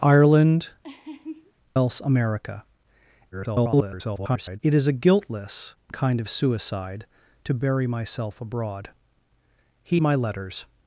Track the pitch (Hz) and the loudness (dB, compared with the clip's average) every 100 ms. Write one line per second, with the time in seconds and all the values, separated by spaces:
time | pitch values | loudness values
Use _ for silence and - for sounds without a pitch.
0 | 143 143 147 151 156 160 - _ 294 - | 8 8 8 8 6 4 -2 _ -20 -18
1 | - 294 320 311 _ _ _ 131 127 - | -16 -14 -14 -14 _ _ _ 0 0 -2
2 | - 131 113 107 - 104 _ _ _ _ | 0 2 2 -4 -8 -14 _ _ _ _
3 | _ _ _ 95 98 107 120 143 104 95 | _ _ _ -10 -4 0 2 2 0 -6
4 | 110 98 98 127 - 98 156 147 139 131 | -6 -6 -2 -4 -4 -4 0 2 0 2
5 | 180 202 - 107 98 - - _ _ - | 2 2 0 -10 -10 -12 -14 _ _ -4
6 | 135 120 110 - 135 113 - 101 92 98 | -2 -2 -4 -2 0 0 -4 -8 -8 -12
7 | - _ _ _ - 127 135 135 127 117 | -16 _ _ _ -4 -2 0 -2 -2 -4
8 | 113 - 110 - 110 117 110 98 101 _ | -6 -6 -8 -10 -10 -6 -6 -8 -14 _
9 | _ _ _ _ _ _ _ _ _ 175 | _ _ _ _ _ _ _ _ _ 0
10 | 151 143 117 101 95 - - _ | 2 0 -2 -6 -10 -14 -16 _